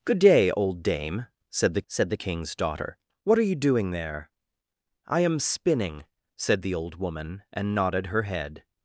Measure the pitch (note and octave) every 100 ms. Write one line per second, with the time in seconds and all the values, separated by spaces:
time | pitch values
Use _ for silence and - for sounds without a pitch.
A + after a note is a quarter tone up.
0 | - G3+ G3 D3 F#2 - G2 F2 F2+ D#2
1 | D2+ G2 B2 _ _ - G2+ E2+ - -
2 | F#2+ G#2 G2 E2+ D#2 - E2 D2+ - -
3 | _ _ F#3+ A3 G#3 E3 C#3+ A#2+ G2 F2
4 | D#2+ D2+ D2+ _ _ _ _ _ _ _
5 | - E3 F3 D#3+ - - F#3 C#3 F#2+ D2+
6 | - _ _ - - G2+ F#2+ F2 E2 D#2+
7 | F#2 D#2+ D#2 F#2+ _ G2+ G2+ G#2 F#2 F#2+
8 | F#2+ A2 G2+ F2+ D2 D#2 _ _